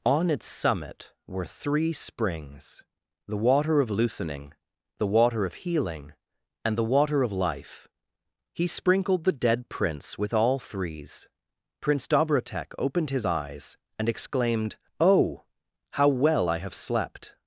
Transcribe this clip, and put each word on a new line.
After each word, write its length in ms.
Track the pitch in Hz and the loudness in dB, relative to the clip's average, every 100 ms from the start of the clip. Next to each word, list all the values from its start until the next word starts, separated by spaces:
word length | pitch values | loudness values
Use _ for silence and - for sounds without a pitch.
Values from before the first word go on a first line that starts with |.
On 260 | - 165 180 | 2 2 2
its 160 | 147 - | 0 -2
summit 640 | - 139 98 73 - - _ - | 0 0 0 -4 -12 -20 _ -8
were 180 | 92 | -6
three 480 | 82 - 147 147 160 | -6 -6 -2 0 0
springs 880 | 160 - - 104 82 71 69 - - _ _ _ _ - | -2 -6 -2 -2 -2 -8 -14 -14 -16 _ _ _ _ -6
the 100 | 104 | 0
Water 420 | 113 139 151 151 | 4 2 4 2
of 120 | 117 | 2
Loosening, 640 | 104 117 - 85 71 71 - _ _ _ _ | 2 0 0 -6 -6 -10 -18 _ _ _ _
the 80 | |
Water 400 | 101 107 120 117 | 2 4 4 2
of 80 | 95 | -2
Healing, 600 | - 175 170 95 78 71 - _ _ _ _ | -4 -4 -2 -2 -6 -12 -20 _ _ _ _
and 100 | 113 | -4
the 80 | 110 | -2
Water 380 | 113 135 147 147 | 2 2 2 0
of 100 | 120 | 0
Life. 560 | 95 90 71 - - - _ _ _ _ _ _ | 0 -2 -2 -12 -20 -20 _ _ _ _ _ _
He 140 | - | -4
sprinkled 600 | 175 - - 190 190 185 | -2 0 2 2 2 2
the 60 | 165 | 0
dead 380 | 135 120 120 120 | 0 0 0 -4
prince 480 | - 92 76 - - | -2 0 0 -6 -4
with 160 | 104 | 0
all 240 | 110 117 135 | 2 2 0
threes; 720 | - 98 90 78 76 - - _ _ _ _ _ | -4 -4 -4 -6 -8 -8 -10 _ _ _ _ _
Prince 260 | - 147 - | -2 -2 2
Dobrotek 680 | 147 151 143 - 92 - - | 2 4 0 0 -8 -8 -4
opened 320 | 135 175 147 | -2 0 -2
his 160 | 135 101 | -2 0
eyes, 500 | 82 73 73 - - _ - | -2 -4 -8 -8 -10 _ -2
and 100 | 110 | -2
exclaimed: 680 | - - 131 120 113 110 - _ _ | 0 -2 0 2 0 -2 -6 _ _
"Oh! 460 | 175 196 95 71 _ _ _ _ _ | 4 6 4 -2 _ _ _ _ _
how 160 | - 143 | 2 2
well 420 | 127 151 143 87 | 4 4 4 2
I 100 | 82 | 0
have 180 | 92 - | -4 -6
slept!" 580 | - 117 87 - - _ | -2 -2 -2 -8 -16 _